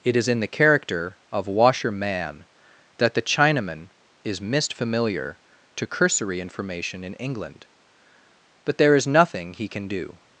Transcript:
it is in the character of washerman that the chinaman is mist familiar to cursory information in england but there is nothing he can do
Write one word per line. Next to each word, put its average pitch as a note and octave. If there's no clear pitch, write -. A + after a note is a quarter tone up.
it B2
is A#2
in A#2+
the G#2+
character G2
of G2+
washerman G2+
that A#2
the -
chinaman G#2
is G2+
mist B2+
familiar A2+
to -
cursory G#2
information F#2
in F#2
england A2
but D3
there D3
is C3
nothing C3+
he G#2
can G2+
do F2